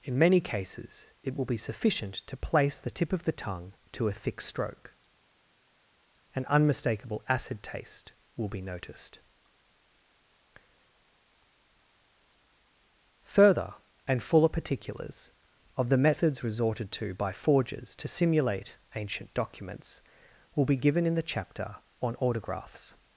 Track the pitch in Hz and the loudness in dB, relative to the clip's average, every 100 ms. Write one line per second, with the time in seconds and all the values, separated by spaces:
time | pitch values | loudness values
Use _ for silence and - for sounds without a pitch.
0 | - 127 165 185 180 107 95 - - - | -2 4 6 6 2 -4 -4 -8 -10 -12
1 | - _ - 135 127 117 - - 226 - | -14 _ -6 -4 -2 -2 -2 0 0 2
2 | 95 - - - - 156 143 - - - | -4 -8 -10 -8 2 4 4 0 -4 -2
3 | 165 180 - - - 90 92 - _ - | 0 0 -2 -4 -6 -6 -10 -16 _ -2
4 | 110 98 - - - - 104 - - _ | -2 0 -6 -4 -6 -4 -6 -6 -20 _
5 | _ _ _ _ _ _ _ _ _ _ | _ _ _ _ _ _ _ _ _ _
6 | _ _ _ - 131 147 151 139 127 110 | _ _ _ -6 2 4 4 4 0 -2
7 | 110 107 - 127 - 107 - - - - | -4 -8 -2 -2 0 -4 -8 -10 -8 -10
8 | - _ _ - 104 101 95 90 - - | -12 _ _ -6 -4 -4 -6 -8 -10 -12
9 | - - _ _ _ _ _ _ _ _ | -12 -14 _ _ _ _ _ _ _ _
10 | _ _ _ _ _ - _ _ _ _ | _ _ _ _ _ -20 _ _ _ _
11 | _ _ _ _ _ _ _ _ _ _ | _ _ _ _ _ _ _ _ _ _
12 | _ _ _ _ _ _ _ _ _ _ | _ _ _ _ _ _ _ _ _ _
13 | _ _ - - 202 143 87 - _ _ | _ _ 0 8 8 6 -2 -12 _ _
14 | - 127 - 160 160 - - 135 - - | -2 -2 4 6 6 2 -4 -6 -6 -10
15 | - - - _ _ _ _ - 120 127 | -10 -10 -14 _ _ _ _ -4 2 4
16 | 147 147 160 139 120 110 113 110 101 - | 4 4 2 2 -4 0 0 0 -6 -6
17 | 104 92 98 - - 139 120 - - - | -6 -2 -4 0 4 4 4 -6 -10 -6
18 | - - 170 156 127 98 - - _ 113 | 0 2 4 4 2 -2 -8 -20 _ -8
19 | 104 - - - 110 - 92 98 - - | -6 -8 -4 -4 -4 -6 -12 -10 -10 -12
20 | _ _ - - _ - 135 135 143 160 | _ _ -20 -20 _ -2 2 4 4 2
21 | 165 165 156 - 90 - - - _ _ | 2 0 -2 -6 -6 -8 -8 -10 _ _
22 | 120 117 127 113 - 87 - - - - | -4 0 0 0 -4 -8 -8 -14 -14 -16
23 | _ | _